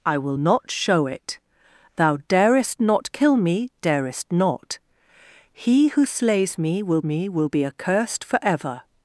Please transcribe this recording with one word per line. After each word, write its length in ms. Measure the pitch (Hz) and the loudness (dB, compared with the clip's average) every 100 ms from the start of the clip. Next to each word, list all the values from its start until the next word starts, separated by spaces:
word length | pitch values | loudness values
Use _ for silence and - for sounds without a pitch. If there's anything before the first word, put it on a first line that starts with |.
"I 120 | 170 147 | -2 -4
will 200 | 139 139 | -4 -2
not 340 | 156 - - | 2 0 -2
show 360 | - - 175 139 | -6 0 0 0
it; 320 | - - - _ _ _ _ _ - | -6 -14 -16 _ _ _ _ _ 0
thou 220 | 160 147 - | 2 2 0
darest 500 | 185 208 262 240 - | 4 4 4 0 -2
not 320 | 220 214 - | 0 0 -2
kill 240 | - 294 | 0 2
me, 320 | 262 170 180 247 _ | 4 2 0 -4 _
darest 500 | 170 143 131 - - | 0 0 -2 -8 -4
not! 480 | 175 185 131 _ - _ _ _ _ - - _ | 0 0 -2 _ -16 _ _ _ _ -20 -20 _
He 380 | - - 254 294 | -6 2 4 4
who 160 | 294 | 2
slays 520 | 277 - 226 202 190 - | 0 0 0 0 0 -2
me 240 | 160 185 | -2 -2
will 180 | 196 160 | 0 -2
me 260 | 151 151 196 | 0 -4 -4
will 180 | 170 151 | -2 0
be 180 | 151 139 | 0 -2
accursed 580 | - - 196 226 - | -4 -2 -2 -2 -8
for 140 | - - | -4 -2
ever." 400 | 202 156 143 123 _ _ | 0 -2 -4 -10 _ _